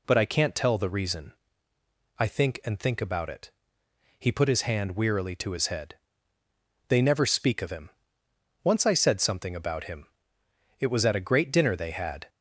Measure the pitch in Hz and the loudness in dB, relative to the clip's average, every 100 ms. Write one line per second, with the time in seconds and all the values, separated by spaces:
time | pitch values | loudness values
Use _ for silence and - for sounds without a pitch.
0 | - 120 107 - 151 - 123 107 95 98 | 4 2 4 2 0 2 0 0 -2 -2
1 | 92 85 71 _ _ _ _ _ _ _ | -4 -6 -10 _ _ _ _ _ _ _
2 | _ - 110 - 139 - - 104 131 117 | _ -4 -2 2 0 0 -6 -2 -2 -2
3 | 95 90 78 - - _ _ _ _ _ | -4 -4 -6 -10 -16 _ _ _ _ _
4 | _ _ 127 - 143 120 - 107 101 90 | _ _ -2 2 2 2 0 0 -2 0
5 | 110 104 92 90 101 87 - 85 73 - | 0 0 -2 -6 -6 -4 -4 -4 -8 -18
6 | _ _ _ _ _ _ _ _ _ 123 | _ _ _ _ _ _ _ _ _ 2
7 | 131 143 135 - 139 - 85 85 76 _ | 4 2 2 2 0 0 -6 -8 -12 _
8 | _ _ _ _ _ _ 170 220 233 185 | _ _ _ _ _ _ 0 2 2 2
9 | 151 104 - 95 92 87 85 80 - 78 | 2 2 -2 -4 -6 -6 -6 -6 -8 -12
10 | - _ _ _ _ _ _ _ 131 120 | -16 _ _ _ _ _ _ _ -2 2
11 | 113 101 92 127 147 165 143 87 82 - | 2 0 2 2 4 2 2 0 -6 -6
12 | 85 73 - _ | -6 -8 -14 _